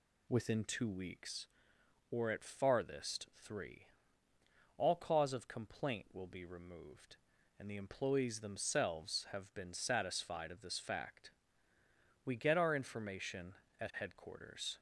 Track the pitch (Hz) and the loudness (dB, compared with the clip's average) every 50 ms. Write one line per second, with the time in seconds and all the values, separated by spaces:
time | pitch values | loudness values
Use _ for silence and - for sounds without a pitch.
0 | _ _ _ _ _ _ 127 117 - - 113 110 104 - - - 127 110 95 92 | _ _ _ _ _ _ 2 2 4 4 0 0 0 -2 -2 0 0 -2 0 -4
1 | 92 85 - _ - - - - - _ _ _ _ _ _ _ _ _ _ _ | -6 -6 -8 _ -10 -8 -8 -8 -10 _ _ _ _ _ _ _ _ _ _ _
2 | _ _ - 120 117 110 104 - - - - - 135 135 127 110 87 76 76 71 | _ _ -2 0 2 2 2 0 -2 -12 -2 4 6 8 8 6 4 0 -6 -6
3 | - - - - - - _ - - - 110 101 85 62 - - - - - _ | -6 -4 -4 -6 -8 -10 _ -20 -10 -6 -6 -6 -6 -6 -10 -16 -20 -20 -20 _
4 | _ _ _ _ _ _ _ _ _ _ _ - - _ _ - - 156 175 165 | _ _ _ _ _ _ _ _ _ _ _ -20 -20 _ _ 4 4 4 4 4
5 | - - 165 156 147 131 131 120 - - - 123 110 - - - - 143 120 95 | 2 6 6 6 8 6 4 -2 -4 -6 -6 -8 -6 -8 -4 -2 0 0 0 -2
6 | - - - 95 92 90 98 92 90 85 90 87 87 87 87 80 73 76 76 - | -6 -10 -8 -8 -8 -6 -6 -10 -8 -8 -8 -10 -10 -10 -10 -10 -10 -12 -14 -16
7 | - _ - _ _ _ _ _ _ _ _ - 101 104 104 101 98 - - - | -18 _ -20 _ _ _ _ _ _ _ _ -10 -8 -6 -6 -6 -6 -8 -4 0
8 | 139 135 139 139 131 120 110 107 107 101 101 - - - - 151 123 92 82 80 | 2 4 4 4 4 2 0 -4 -6 -6 -4 -2 -2 2 4 4 4 4 2 -2
9 | 85 107 - - - - - 101 92 - _ 104 92 90 85 - - - 123 113 | -4 -2 -2 -2 -2 -2 -6 -6 -6 -6 _ -8 -8 -6 -6 -4 0 2 2 2
10 | 95 90 - - - - 87 82 82 80 87 90 - 87 - - - - 104 85 | 2 0 -2 -4 -4 -4 -6 -4 -4 -6 -8 -10 -8 -6 -6 -6 -4 -2 -2 -2
11 | 60 - _ - - - _ _ _ _ _ _ _ _ _ _ _ _ _ _ | -4 -6 _ -18 -20 -20 _ _ _ _ _ _ _ _ _ _ _ _ _ _
12 | _ _ _ _ _ 135 127 110 147 151 156 180 170 160 151 139 131 - - 117 | _ _ _ _ _ -4 -2 4 4 6 6 8 6 6 4 2 0 -2 -4 -4
13 | 107 101 95 95 - - - 95 87 90 98 - _ _ _ _ 113 101 - - | -4 -4 -4 -4 -6 -6 -6 -6 -8 -10 -12 -16 _ _ _ _ -6 -6 -4 -4
14 | 107 95 92 - - - 92 - 101 - - - - - - - | -6 -6 -6 -12 -12 -12 -12 -10 -12 -12 -10 -6 -6 -6 -6 -6